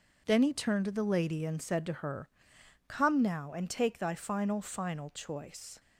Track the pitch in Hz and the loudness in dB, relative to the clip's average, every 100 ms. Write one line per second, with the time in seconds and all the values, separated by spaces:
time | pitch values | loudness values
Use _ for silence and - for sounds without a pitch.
0 | _ _ - 220 277 285 - 202 196 208 | _ _ 4 6 6 2 0 0 0 0
1 | 208 185 165 156 160 160 - 170 165 156 | 2 2 2 0 -2 -4 -2 -2 -2 -6
2 | 151 131 151 _ _ - - _ _ - | -6 -6 -10 _ _ -20 -20 _ _ 2
3 | 294 294 220 165 143 156 185 - 233 - | 4 6 4 2 -6 -6 -6 0 0 2
4 | 175 170 - 202 202 208 - - 180 156 | -4 -4 -4 -2 0 -2 -4 -6 -6 -6
5 | 147 - - 147 143 - - - _ | -8 -12 -8 -8 -8 -16 -16 -18 _